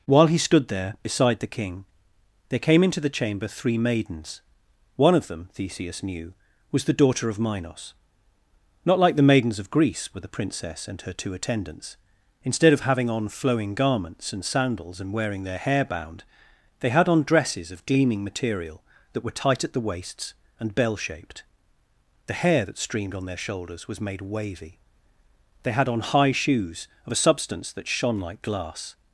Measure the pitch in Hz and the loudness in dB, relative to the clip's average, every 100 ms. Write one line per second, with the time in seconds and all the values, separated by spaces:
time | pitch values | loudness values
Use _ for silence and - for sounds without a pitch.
0 | - 135 160 165 - 160 123 95 95 - | 6 6 8 4 4 4 4 -6 -6 -8
1 | - - 123 110 107 - 98 92 95 _ | -8 2 2 2 -4 -6 -8 -8 -16 _
2 | _ _ _ _ _ 127 - 160 185 175 | _ _ _ _ _ -2 6 6 6 2
3 | 147 - 113 101 107 - 127 113 120 117 | -4 -2 -4 -2 -6 -2 0 2 0 0
4 | - 80 78 - _ _ _ _ _ - | -4 -10 -12 -18 _ _ _ _ _ 4
5 | 151 175 - 82 90 - 95 - 90 - | 6 6 0 -12 -12 -8 -8 -6 -8 -6
6 | 98 87 85 - _ _ _ 143 - - | -8 -8 -10 -18 _ _ _ -2 0 4
7 | 135 120 113 101 113 101 82 - - _ | 4 4 -4 -2 -2 -4 -8 -14 -20 _
8 | _ _ _ _ _ _ _ _ 170 185 | _ _ _ _ _ _ _ _ 2 4
9 | 180 147 139 139 120 107 101 147 147 - | 4 6 8 8 4 -4 -2 2 2 0
10 | - 95 - - - - 85 - - 92 | -12 -12 -10 -6 -6 -6 -10 -12 -12 -10
11 | - 90 101 92 - 113 82 76 - - | -10 -8 -8 -6 -4 -4 -6 -12 -18 -20
12 | _ _ _ _ 131 - 165 143 127 127 | _ _ _ _ -6 6 6 6 2 0
13 | 120 113 104 - 135 117 101 101 135 120 | 0 -2 -4 -2 0 0 -2 0 2 2
14 | 85 - - 101 - 139 131 117 85 90 | -4 -10 -10 -8 -4 -2 0 -4 -8 -10
15 | 95 110 107 98 95 92 135 139 135 87 | -6 -4 -2 -4 -6 -4 0 0 0 -6
16 | 80 85 - _ _ _ _ _ 127 139 | -8 -16 -20 _ _ _ _ _ 2 4
17 | 180 160 143 165 - - 82 92 - 135 | 4 4 4 2 2 -8 -10 -14 0 2
18 | 131 104 101 - 120 101 80 78 _ _ | 4 2 -4 -4 -2 -2 -6 -12 _ _
19 | _ 120 113 - 139 127 - 127 110 87 | _ -8 -6 -2 0 0 0 -2 -4 -6
20 | - - - - _ _ 110 101 117 104 | -10 -14 -16 -16 _ _ -4 0 0 0
21 | - 78 - - _ _ _ _ _ _ | -8 -12 -18 -20 _ _ _ _ _ _
22 | _ _ - - 175 156 98 - - 110 | _ _ -10 -2 2 2 0 -8 -6 -4
23 | 98 95 92 90 - 95 87 85 - 104 | -4 -8 -8 -8 -8 -8 -8 -12 -10 -8
24 | 104 98 98 107 104 92 80 - _ _ | -6 -8 -8 -6 -6 -10 -16 -20 _ _
25 | _ _ _ _ _ _ 131 117 127 117 | _ _ _ _ _ _ -2 0 2 0
26 | - 143 139 131 - 127 - 107 - _ | 2 4 4 2 2 0 0 -8 -18 _
27 | - 120 170 151 - 87 - - - - | -6 2 2 2 -2 -8 -8 -12 -6 -2
28 | 123 107 87 101 - 101 80 - - - | -2 -2 -6 -8 -6 -6 -6 -10 -14 -18
29 | _ | _